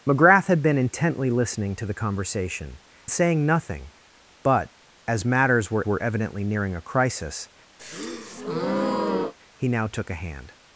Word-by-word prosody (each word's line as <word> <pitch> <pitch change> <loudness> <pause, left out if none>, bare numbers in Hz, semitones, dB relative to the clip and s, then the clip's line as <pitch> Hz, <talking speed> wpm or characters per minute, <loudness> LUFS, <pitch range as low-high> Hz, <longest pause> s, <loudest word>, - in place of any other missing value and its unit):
McGrath 170 +7 +8
had 175 -6 +3
been 150 -3 +4
intently 135 +1 0
listening 110 -5 -1
to 110 - -8
the 105 - -4
conversation, 100 - -5 0.3
saying 170 -4 +3
nothing, 145 - -1 0.5
but, - - +2 0.3
as 115 -1 -1
matters 125 -4 +3
were 105 -2 -1
were 105 0 -1
evidently 110 -3 -3
nearing 100 -2 -2
a 85 - -9
crisis, 130 +6 -2 2.1
he 130 - -2
now 115 -3 0
took 105 - -7
a 95 - -6
hand. 80 -6 -12
115 Hz, 135 wpm, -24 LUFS, 100-135 Hz, 2.1 s, McGrath